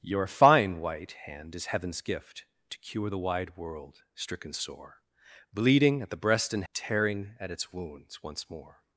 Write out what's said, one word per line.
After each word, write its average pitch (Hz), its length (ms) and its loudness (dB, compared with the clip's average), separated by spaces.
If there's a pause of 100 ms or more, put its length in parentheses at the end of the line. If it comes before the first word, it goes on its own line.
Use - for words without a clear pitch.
Your 98 220 0
fine 107 540 8
white 80 320 -6
hand 76 420 -14
is 87 140 -8
Heaven's 90 340 -4
gift - 440 -8 (260)
To - 80 -12
cure 104 320 -6
the 98 80 -4
wide 90 360 -2
world, 78 460 -12 (140)
stricken - 360 -10
sore, - 520 -12 (500)
Bleeding 135 480 4
at 95 80 -10
the 87 80 -6
breast 110 380 0
and 101 80 -2 (100)
Tearing 104 640 -2
at 95 120 -8
its - 200 -10
wounds 78 520 -12
once 76 260 -12
more. 76 340 -16 (140)